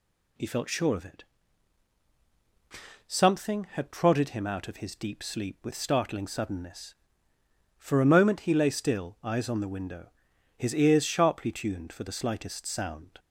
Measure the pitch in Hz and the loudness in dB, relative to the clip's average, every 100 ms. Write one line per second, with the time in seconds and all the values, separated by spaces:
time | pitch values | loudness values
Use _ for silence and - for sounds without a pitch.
0 | _ _ _ _ 113 123 - - 165 101 | _ _ _ _ -4 -4 -4 -2 0 0
1 | 92 - - _ _ _ _ _ _ _ | -6 -20 -20 _ _ _ _ _ _ _
2 | _ _ _ _ _ _ _ - - - | _ _ _ _ _ _ _ -20 -20 -20
3 | _ - 190 196 - 208 196 - - - | _ 4 4 4 -4 -6 -6 -8 -8 2
4 | 170 156 139 113 101 98 - - 101 - | 4 4 2 -2 -4 -4 -8 -10 -12 -8
5 | 104 - - 113 98 - 113 - - 135 | -8 -8 -8 -6 -6 -6 -12 -10 0 0
6 | 107 104 98 - 110 95 87 - - _ | 0 -6 -6 -6 -6 -6 -10 -14 -18 _
7 | _ _ _ _ _ _ _ _ - 139 | _ _ _ _ _ _ _ _ 0 4
8 | 135 165 208 202 - 156 147 - - 104 | 8 8 6 2 0 2 2 0 -2 -2
9 | 87 - 117 117 123 113 98 95 92 87 | -6 -10 -4 -2 -2 -4 -4 -6 -8 -10
10 | 85 _ _ _ _ _ 123 151 147 151 | -16 _ _ _ _ _ -4 4 6 6
11 | - - 165 - 117 - 110 90 82 - | 4 2 2 2 -6 -4 -6 -6 -10 -12
12 | - - 120 110 98 - - - 92 76 | -10 -4 -4 -4 -8 -12 -8 -6 -6 -8
13 | 90 - _ | -16 -20 _